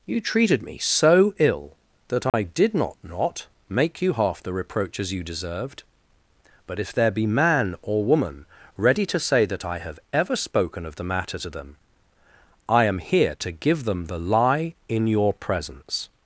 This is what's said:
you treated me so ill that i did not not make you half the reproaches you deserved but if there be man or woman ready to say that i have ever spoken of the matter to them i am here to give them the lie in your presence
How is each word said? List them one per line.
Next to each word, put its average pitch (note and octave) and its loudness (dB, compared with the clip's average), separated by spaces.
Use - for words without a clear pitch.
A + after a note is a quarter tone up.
you A3+ -2
treated A3 2
me - -12
so F#3 4
ill D#2 0
that - -4
i B2 0
did F3 0
not C#3 -2
not - -6
make C3+ 0
you F#3 0
half G2+ 0
the F#2 -6
reproaches F#2+ -4
you F#2 -4
deserved E2+ -8
but F#2 -6
if - -6
there A2+ 4
be A2 0
man B2 2
or G#2+ 0
woman G2+ 0
ready C3+ 2
to F3 -4
say B2 2
that F#2+ -6
i F2 -6
have E2 -10
ever C#3+ 0
spoken F2 -2
of D2+ -12
the - -8
matter F#2 -4
to F2 -8
them C#2+ -12
i A#2 6
am G2 2
here F#2 2
to - -8
give D3 0
them F2+ -2
the F2 -6
lie B2+ 2
in A2+ 0
your G#2 4
presence - -6